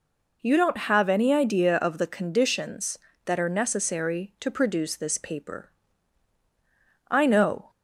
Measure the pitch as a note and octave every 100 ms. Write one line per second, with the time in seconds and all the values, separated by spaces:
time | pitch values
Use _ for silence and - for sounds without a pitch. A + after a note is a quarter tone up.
0 | _ _ _ _ A3+ D4+ F4 A3+ - G#3
1 | F#3+ F#3+ B3 D4 C4 G3 F3 E3+ F3 E3
2 | E3+ - F3 F#3 B3+ - D#3 - - -
3 | _ _ - F3 F3 F#3 A#3+ G3+ - E3+
4 | D#3+ E3+ G3 _ C4 - B3 F3 D#3 -
5 | D#3 - - D3+ - E2+ - _ _ _
6 | _ _ _ _ _ _ _ _ _ _
7 | _ C4 D4 G#3+ F#3 - - _